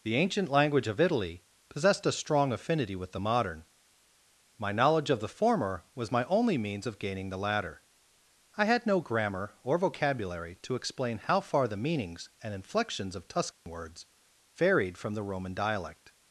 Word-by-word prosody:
The 110 +1 -1
ancient 190 +4 +2
language 140 -3 +5
of 110 - -3
Italy 90 - +2 0.3
possessed 195 +6 +3
a - - +5
strong 140 -3 +2
affinity 120 -2 -1
with 90 0 -9
the 95 - -7
modern. 105 -6 0 0.9
My 100 - -3
knowledge 150 +7 +4
of 140 - +4
the 105 0 -8
former 190 - +1
was 115 -4 -6
my 120 -1 +3
only 205 - +3
means 100 -4 -4
of 110 -5 -6
gaining 95 -2 -5
the 95 +1 -6
latter. 105 0 -2 0.7
I 210 - +4
had 240 +1 +3
no 195 -3 +4
grammar 105 - -2
or 140 +7 +2
vocabulary 100 - -2
to 130 - -4
explain 120 -1 -3
how 170 - +2
far 145 -9 +2
the 105 -3 -7
meanings 115 - -3
and 110 -2 -8
inflections 100 - -3
of - - -12
Tuscan 85 - -4
words 85 0 -12 0.5
varied 90 0 +3
from 110 -2 -5
the 110 - -4
Roman 95 -2 -7
dialect. 100 -2 -4
110 Hz, 175 wpm, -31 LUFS, 95-150 Hz, 0.9 s, language